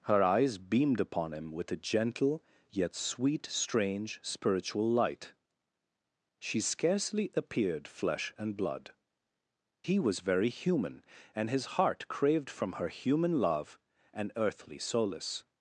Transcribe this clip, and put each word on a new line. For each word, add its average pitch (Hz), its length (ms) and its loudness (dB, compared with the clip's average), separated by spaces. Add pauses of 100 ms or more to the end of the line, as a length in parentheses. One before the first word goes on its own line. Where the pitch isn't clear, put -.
Her 104 180 6
eyes 107 340 4
beamed 110 420 2
upon 82 340 -2
him 78 180 -8
with 80 200 -6
a 92 40 0
gentle, 120 680 0 (280)
yet 90 240 -2
sweet, 139 500 -2
strange, 104 800 -2
spiritual 104 640 0
light. 113 440 0 (1040)
She - 200 -4
scarcely 196 760 0
appeared 90 520 -2
flesh - 500 -4
and 110 200 -4
blood. 80 340 -4 (880)
He 196 180 2
was 113 220 2
very 95 280 4
human, 120 560 -2 (300)
and 110 140 -2
his 131 280 -2
heart 180 300 2
craved 147 420 2
from 95 240 -4
her 90 140 -4
human 156 520 0
love 80 380 0 (360)
and 104 220 -6
earthly 98 440 -2
solace. - 640 -2 (180)